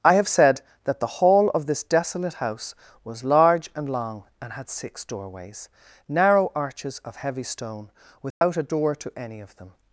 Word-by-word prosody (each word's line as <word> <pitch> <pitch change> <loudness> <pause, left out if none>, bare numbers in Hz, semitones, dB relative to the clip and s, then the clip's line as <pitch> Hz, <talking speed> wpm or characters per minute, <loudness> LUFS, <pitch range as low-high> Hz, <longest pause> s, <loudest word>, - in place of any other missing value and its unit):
I 175 - +8
have 200 0 +3
said 135 -1 +5 0.2
that 140 - -3
the 115 - -6
hall 200 +3 +6
of 150 - -3
this 150 -2 -2
desolate 170 +1 -1
house 115 -2 -6 0.3
was 115 +2 -12
large 160 +4 +5
and 150 -1 -7
long, 115 -6 -6 0.2
and - - -12
had - - -12
six - - -9
doorways 95 +1 -12 0.4
narrow 190 +5 +4
arches 140 -2 -7
of 115 - -14
heavy 135 -2 -6
stone 110 -4 -10 0.3
without 170 +6 -1
a 160 - -1
door 150 0 -1
to - - -12
any 110 -4 -12
of 100 - -21
them. 90 +1 -21
140 Hz, 180 wpm, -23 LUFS, 115-165 Hz, 0.4 s, I